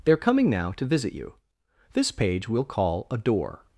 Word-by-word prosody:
They're 160 0 +6
coming 245 - +4
now 90 -5 -1
to 135 - -5
visit 155 +3 0
you. - - -12 0.6
This 270 0 +2
page 95 -3 -1
we'll 120 +4 0
call 95 -8 -2
a 125 - -2
door. 110 - -2
120 Hz, 190 wpm, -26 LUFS, 95-160 Hz, 0.6 s, They're